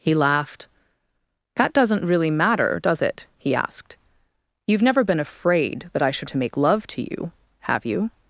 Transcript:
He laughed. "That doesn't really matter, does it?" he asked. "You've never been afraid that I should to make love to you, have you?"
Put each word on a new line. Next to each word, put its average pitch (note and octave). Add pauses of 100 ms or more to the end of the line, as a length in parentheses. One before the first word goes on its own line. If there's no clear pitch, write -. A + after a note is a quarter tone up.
He D#3+
laughed. D3 (880)
"That B3+
doesn't G#3+
really E3+
matter, D#3+
does E3+
it?" - (100)
he C#3
asked. - (680)
"You've G#3
never B3+
been F3+
afraid D3+
that D3
I C3+
should C#3+
to -
make B2
love D#3+
to -
you, - (280)
have -
you?" F3 (200)